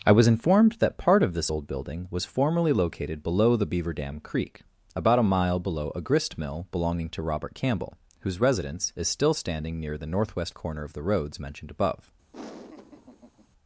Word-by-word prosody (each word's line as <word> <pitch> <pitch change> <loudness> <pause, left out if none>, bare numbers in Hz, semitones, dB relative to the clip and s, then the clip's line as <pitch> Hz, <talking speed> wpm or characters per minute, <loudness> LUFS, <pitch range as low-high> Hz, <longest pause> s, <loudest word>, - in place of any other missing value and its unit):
I 105 - +8
was 115 +2 +8
informed 190 - +6
that - - +2
part 195 +4 +6
of 85 - +2
this 80 -2 -1
old 75 -2 -4
building 75 +7 -7
was 90 -1 -3
formerly 155 +3 +2
located 80 - -2
below 105 +9 +3
the 105 - 0
Beaver 85 -1 -3
Dam 75 0 -7
Creek - - -5 0.3
about 120 +2 +4
a 120 - +4
mile 90 -2 +2
below 80 -6 -4
a - - -5
grist - - 0
mill 80 +4 -7
belonging 85 -2 -2
to 80 - -7
Robert 75 -2 -4
Campbell, - - -3 0.2
whose 95 0 -5
residence 90 - +1
is - - -1
still 155 +3 +3
standing 80 - -5
near 75 -1 -6
the 75 - -10
northwest 90 -1 -3
corner 75 -3 -7
of 75 - -13
the 75 - -10
roads 90 -7 -2
mentioned 75 0 -12
above. - - -3
85 Hz, 185 wpm, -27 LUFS, 75-110 Hz, 0.3 s, I